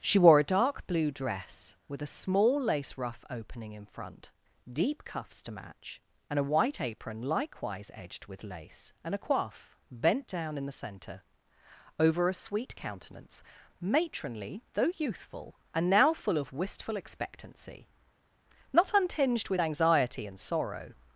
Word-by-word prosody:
She 205 - +6
wore 170 -5 +10
a 150 +6 0
dark 245 +9 +1
blue 160 -4 0
dress, 125 -9 +1
with 140 +1 -9
a 145 - +4
small 210 +9 +4
lace 155 - -1
ruff 120 -2 -7
opening 115 -3 -10
in 105 -1 -14
front, 105 - -14 0.4
deep 215 - -2
cuffs - - -7
to - - -9
match, - - -13 0.3
and 145 -1 -1
a - - +2
white 155 - +1
apron 110 -1 -6
likewise 200 - -4
edged - - -11
with - - -14
lace, - - -5
and - - -6
a - - -2
coif, - - -3 0.2
bent 165 - +1
down 160 -4 -5
in 140 - -5
the 140 - -6
centre, 100 -7 -4 0.8
over 160 +2 +4
a 185 - 0
sweet 215 +5 +1
countenance, - - -4 0.4
matronly, 200 - -2
though - - +2
youthful, 280 - -7 0.2
and 165 +2 0
now 210 - +6
full 170 - -1
of 140 -3 -7
wistful 190 +8 -2
expectancy; 195 - -5 0.9
not 355 +5 +4
untinged 280 - +3
with 185 -2 +1
anxiety 160 -8 +2
and 95 -2 -3
sorrow. - - +1
165 Hz, 150 wpm, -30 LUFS, 135-220 Hz, 0.9 s, wore